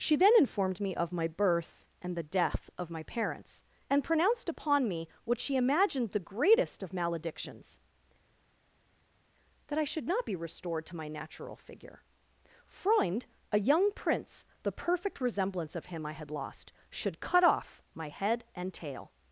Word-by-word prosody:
She 310 - +5
then 385 +7 +8
informed 200 - +4
me 195 -3 -1
of 170 0 -1
my 170 -2 0
birth 170 -1 0 0.2
and 180 -1 -5
the 165 -3 -4
death 185 0 0
of 180 -2 -6
my 165 -1 -6
parents, 230 +6 -2 0.2
and 280 0 +3
pronounced 360 - +2
upon 285 -5 +2
me 165 -4 -3 0.2
what 240 0 +1
she 275 - 0
imagined 265 - +3
the 190 -4 -3
greatest 395 - +4
of 190 - -7
maledictions; 170 -3 -4 1.9
that 300 +1 -1
I 310 - +3
should 310 +2 -3
not 465 +7 +1
be - - -3
restored 165 -1 -4
to 170 - -9
my 155 -1 -6
natural 155 +1 -8
figure - - -17 0.6
freund 255 - +1 0.3
a 210 - +5
young 325 - +5
prince, - - -1 0.2
the - - -1
perfect 355 -2 -2
resemblance 190 -9 -1
of 170 +1 -7
him 155 -2 -5
I 150 - -4
had 155 -1 -10
lost, 150 - -5 0.2
should - - -3
cut 360 0 +4
off - - +3
my 160 -2 -7
head 225 +9 -1
and 180 +1 -5
tail. 145 -5 -7
195 Hz, 165 wpm, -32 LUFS, -, 1.9 s, then